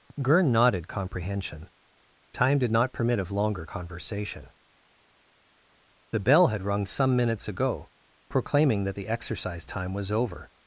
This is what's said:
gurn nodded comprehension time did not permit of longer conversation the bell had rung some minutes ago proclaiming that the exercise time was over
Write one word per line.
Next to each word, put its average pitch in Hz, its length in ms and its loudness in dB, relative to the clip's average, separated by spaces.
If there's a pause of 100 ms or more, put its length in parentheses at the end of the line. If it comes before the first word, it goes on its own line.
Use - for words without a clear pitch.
(200)
gurn 147 300 4
nodded 113 360 4
comprehension 92 800 -6 (640)
time 135 260 2
did 123 120 2
not 113 220 2
permit 117 260 0
of 92 120 -2
longer 101 340 0
conversation 87 840 -8 (1600)
the 110 80 0
bell 143 280 6
had 104 160 -2
rung 101 220 0
some 131 300 2
minutes 117 320 0
ago 98 420 -4 (380)
proclaiming 131 560 2
that 95 120 -2
the 101 140 -6
exercise 95 580 -4
time 92 280 -4
was 101 180 -2
over 104 380 -2 (160)